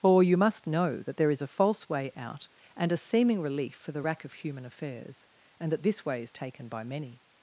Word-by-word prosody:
Or 185 -1 +10
you 180 0 +7
must 215 +3 +3
know 165 +2 +1
that - - -8
there 155 -2 +5
is 145 -1 +1
a 140 - -3
false 200 +7 +2
way 135 -4 -2
out 130 +4 -10 0.3
and 170 0 0
a 175 - +3
seeming 230 +2 +3
relief 140 -4 -3
for - - -11
the 150 -2 -5
rack 160 +1 -2
of 145 - -13
human 140 -5 -8
affairs, 125 0 -11 0.3
and 160 -1 -3
that 160 - -1
this 210 +1 +1
way 120 -2 -2
is 115 - -13
taken 130 -2 -11
by 115 -1 -7
many. 125 0 -9
150 Hz, 235 wpm, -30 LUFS, 130-180 Hz, 0.3 s, Or